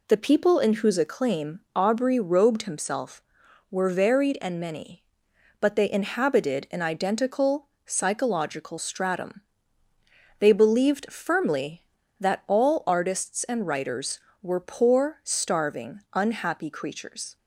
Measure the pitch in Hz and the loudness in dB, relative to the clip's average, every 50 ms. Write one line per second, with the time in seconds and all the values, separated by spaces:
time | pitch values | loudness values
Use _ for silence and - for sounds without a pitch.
0 | _ - 220 208 - - 285 311 - 349 359 320 - 220 214 220 - 214 185 175 | _ 0 0 0 4 2 2 4 4 2 4 4 2 0 0 2 2 0 2 2
1 | 156 - - - 165 - 196 160 147 151 156 196 _ _ _ 185 185 208 233 226 | -2 -4 -4 -4 -2 -2 -2 -2 -4 -8 -10 -14 _ _ _ 0 2 2 2 2
2 | 247 262 254 247 202 165 180 180 208 247 226 214 - 196 156 147 - - 143 135 | 0 0 0 0 0 2 4 6 6 4 4 2 -6 -8 -8 -8 -6 -6 -6 -6
3 | 131 - - - _ _ _ _ _ _ _ _ _ _ 196 185 185 185 180 185 | -8 -10 -16 -20 _ _ _ _ _ _ _ _ _ _ -4 -2 0 0 2 2
4 | 190 220 254 269 285 277 277 - - 185 175 170 175 170 156 - - - 175 _ | 2 4 4 2 2 0 -2 -4 -6 -6 -6 -6 -6 -8 -8 -10 -12 -16 -20 _
5 | _ _ _ _ _ _ _ _ _ _ _ _ - 208 208 - 208 - - 196 | _ _ _ _ _ _ _ _ _ _ _ _ 0 2 2 2 0 2 2 -2
6 | 196 - - 240 247 277 269 220 175 143 131 139 - _ - 175 170 160 160 - | -2 -2 -2 -2 0 2 2 2 2 2 -4 -4 -6 _ -8 -4 -4 -4 -4 -2
7 | 185 190 214 220 262 254 - - 269 269 277 302 _ _ _ _ _ - - - | -2 -2 0 -2 -2 -4 0 0 0 0 0 -2 _ _ _ _ _ -8 -6 -2
8 | - 185 214 - 277 247 196 165 151 147 - 156 - - 165 160 - - - - | -2 -2 0 0 -2 0 0 -2 -2 -4 -6 -12 -12 -12 -12 -10 -10 -10 -6 -4
9 | 190 185 180 - - - - 202 _ _ _ _ _ _ _ _ _ _ _ _ | -4 -4 -4 -4 -8 -12 -14 -20 _ _ _ _ _ _ _ _ _ _ _ _
10 | _ _ _ _ _ _ _ _ 202 208 208 190 220 220 220 247 262 285 285 277 | _ _ _ _ _ _ _ _ 6 6 8 8 6 6 6 4 4 2 2 0
11 | - - - - - - 330 392 370 208 151 135 135 147 165 - _ _ _ _ | -6 -18 -18 -12 -4 0 0 0 2 0 -2 -2 -4 -6 -12 -16 _ _ _ _
12 | _ _ _ _ 202 190 - - _ - 202 214 247 285 320 - - - 180 175 | _ _ _ _ -2 -2 -2 -2 _ 0 2 4 4 4 2 0 0 0 0 0
13 | 175 185 190 - - - - - - - 240 233 208 165 147 135 135 139 123 120 | 0 -2 -2 -4 -6 -8 -8 -8 -6 -4 -4 -4 -2 -2 -2 -2 -2 -4 -4 -6
14 | 139 - - - _ _ _ _ - 175 180 180 180 - - - 240 240 247 254 | -6 -8 -10 -10 _ _ _ _ -6 -4 -4 -4 -4 -8 -2 2 4 4 4 4
15 | 277 302 311 _ _ - - - - - 190 165 156 147 - 131 113 117 - 208 | 2 -2 -6 _ _ -6 -6 -4 -2 -2 -2 0 0 -2 -4 -8 -12 -12 -14 -16
16 | _ _ - 185 202 220 226 - - 175 156 _ 175 151 - - - 156 156 - | _ _ -4 -2 -2 -2 -2 -4 -4 -6 -6 _ -10 -12 -10 -8 -10 -10 -10 -12
17 | - - _ - - - - _ _ | -16 -16 _ -14 -14 -14 -14 _ _